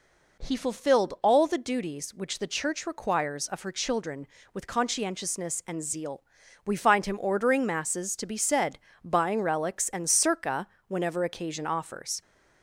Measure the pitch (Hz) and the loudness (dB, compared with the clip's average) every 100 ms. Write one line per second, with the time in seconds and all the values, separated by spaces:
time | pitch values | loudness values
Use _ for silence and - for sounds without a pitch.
0 | _ _ _ _ - 262 262 220 294 254 | _ _ _ _ -4 -2 -2 0 6 6
1 | 185 - 208 262 311 339 240 254 180 143 | 6 2 6 8 6 0 -2 -4 -4 -8
2 | - - 190 - 190 - 294 311 339 320 | -10 -10 -8 -6 -4 -2 -2 -2 -8 -6
3 | - 175 147 143 - 190 190 - - 226 | 0 0 0 -4 -8 -6 -8 -6 -2 -2
4 | 170 139 143 - - 196 - 233 240 - | -2 -8 -12 -18 -14 -12 -4 -2 0 -2
5 | 196 185 185 - 175 - - 165 151 156 | -4 -4 -6 -4 -4 -6 -6 -8 -6 -6
6 | 156 - _ _ - - - 202 233 208 | -6 -8 _ _ -20 -10 -4 2 4 4
7 | 202 202 190 196 240 269 240 165 156 180 | 2 -2 0 2 4 4 2 -2 -2 -4
8 | 190 - 185 214 - 285 170 - _ _ | -4 -6 -6 -4 2 2 2 -4 _ _
9 | 175 175 170 220 185 156 160 - - 185 | 0 2 4 2 2 0 -2 -4 -6 -4
10 | 165 - 320 330 151 135 190 _ _ 190 | 2 4 4 2 0 -2 -4 _ _ -2
11 | 175 165 175 - 170 156 151 165 156 - | 0 0 -2 -2 -8 -4 -2 -2 -4 -12
12 | - - _ _ _ _ | -8 -8 _ _ _ _